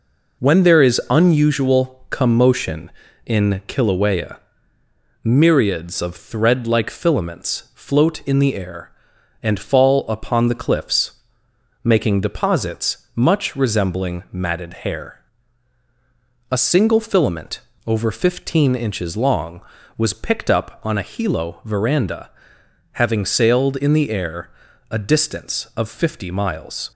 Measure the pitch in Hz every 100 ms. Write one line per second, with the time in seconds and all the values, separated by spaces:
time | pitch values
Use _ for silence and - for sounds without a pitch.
0 | _ _ _ _ 127 180 180 160 131 117
1 | - 131 180 151 151 143 131 131 127 -
2 | - - 123 117 127 123 - 80 - -
3 | - _ - 110 104 95 - - 113 92
4 | 104 92 - - _ _ _ _ _ _
5 | _ _ 113 131 165 156 104 87 85 -
6 | 87 - - 110 113 127 113 117 113 -
7 | 170 131 85 85 - - _ _ - 139
8 | 160 - - 139 139 98 92 85 - _
9 | _ _ _ _ 113 101 - 135 135 139
10 | 123 107 - 117 120 120 - 95 - -
11 | - _ _ _ _ _ _ _ 117 113
12 | 113 101 98 - 196 165 95 85 - -
13 | _ - 135 202 - 135 127 107 95 90
14 | 92 87 - 92 87 85 87 90 101 80
15 | 71 - _ _ _ _ _ _ _ _
16 | _ _ _ _ _ 123 - 175 214 226
17 | 220 196 123 82 80 - _ _ - 110
18 | 110 - 180 - - 160 139 127 113 -
19 | 85 98 135 98 82 85 - - - -
20 | 113 - - 220 - 90 - - 110 104
21 | - - 220 104 85 - 110 104 110 147
22 | 95 82 - _ _ _ _ _ _ -
23 | 117 110 95 - 117 123 135 131 143 151
24 | 139 104 85 85 - - - _ _ 110
25 | 101 151 - 85 - - - - - -
26 | 165 - 90 95 98 78 - - -